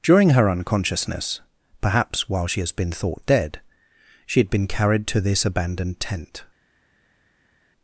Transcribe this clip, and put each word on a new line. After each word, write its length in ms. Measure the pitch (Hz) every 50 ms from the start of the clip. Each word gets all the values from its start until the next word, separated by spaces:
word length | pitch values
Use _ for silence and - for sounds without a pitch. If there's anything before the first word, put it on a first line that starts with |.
| -
During 280 | - 170 202 202 175
her 180 | 135 127 110 98
unconsciousness, 920 | 92 90 87 - 107 101 92 - 90 - - - 82 82 - - - - _ _ _ _ _ _ _ -
perhaps 480 | - 104 92 120 - _ - - -
while 200 | - 95 92 87
she 160 | 87 - -
has 100 | 90 -
been 200 | - - 92 85
thought 340 | 85 - - 90 - - -
dead, 340 | - 139 120 82 76 - - _ _ _ _ _ _ _ _ _ _ _ _ _
she 140 | - - 127
had 100 | 110 95
been 180 | - 101 98
carried 400 | 95 - - 107 104 107 107 107
to 120 | - - 110
this 260 | 95 101 98 - -
abandoned 540 | 104 90 90 87 87 90 87 90 90 87 _
tent. 460 | - - 101 87 78 _ - - - _ _ _ _ _ _ _ _ _ _ _ _ _ _ _ _ _ _ _ _ _ _ _ _ _ _ _